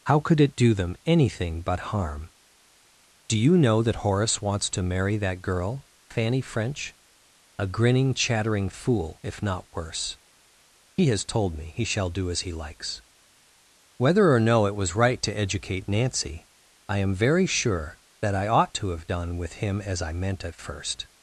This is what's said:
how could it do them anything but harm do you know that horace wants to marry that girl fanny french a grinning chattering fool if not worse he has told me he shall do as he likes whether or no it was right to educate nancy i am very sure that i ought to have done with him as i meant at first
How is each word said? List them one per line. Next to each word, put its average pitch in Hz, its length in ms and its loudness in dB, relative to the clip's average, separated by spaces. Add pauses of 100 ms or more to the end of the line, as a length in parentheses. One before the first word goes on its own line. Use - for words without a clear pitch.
how 147 140 6
could 151 220 4
it 139 140 4
do 120 180 6
them 90 220 -2 (100)
anything 98 560 2
but 90 300 -4
harm 80 400 -4 (960)
do 113 100 0
you 131 180 6
know 113 280 6
that 113 140 2
horace 104 440 0
wants 104 300 -2
to 101 100 -2
marry 95 360 0
that 92 260 -4
girl 98 420 -4 (240)
fanny 120 320 0
french - 540 -6 (640)
a 104 80 -2
grinning 123 480 2
chattering 107 540 0
fool 90 520 -2
if - 220 -8
not 95 280 -4
worse - 460 -8 (800)
he 185 100 4
has 107 160 2
told 98 320 -2
me 78 200 -12
he 120 80 -2
shall 98 260 -2
do 90 220 -4
as 87 100 -4
he 90 120 -8
likes - 500 -10 (960)
whether 170 340 4
or 123 80 6
no 113 260 6
it 101 100 -2
was 98 200 -2
right 120 260 2
to 104 180 -4
educate 95 480 -4
nancy 101 600 -4 (420)
i 98 80 -2
am 98 160 0
very 139 320 2
sure 87 540 -2 (220)
that 101 120 -2
i 98 140 -2
ought 135 280 2
to 101 140 -4
have 82 180 -6
done 87 320 -4
with 87 160 -8
him 104 260 -2
as 92 200 -4
i 80 120 -6
meant 92 320 -4
at 85 100 -10
first - 540 -12 (140)